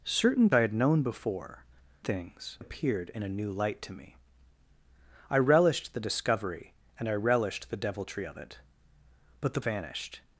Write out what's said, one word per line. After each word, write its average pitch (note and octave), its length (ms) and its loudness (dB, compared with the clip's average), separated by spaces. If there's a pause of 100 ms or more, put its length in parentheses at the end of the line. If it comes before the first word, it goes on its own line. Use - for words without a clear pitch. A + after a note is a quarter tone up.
Certain A#3+ 500 4
I A#2+ 80 8
had G#2+ 120 2
known C#3 300 4
before G#2 640 -6 (340)
things - 580 -6
appeared G2+ 520 -4
in G#2+ 140 -8
a G2 60 -6
new G2+ 220 -4
light G#2 320 -4
to - 100 -12
me. - 240 -18 (1120)
I C#3 80 4
relished D3+ 560 4
the A#2+ 60 -4
discovery G#2 720 -4 (260)
and A2+ 100 -4
I A2 40 -2
relished G#2+ 580 0
the A2+ 60 -4
deviltry G2 500 -6
of D2+ 100 -14
it. - 220 -14 (840)
But C3+ 140 -2
the D3 60 0
vanished. G#2 640 -6 (180)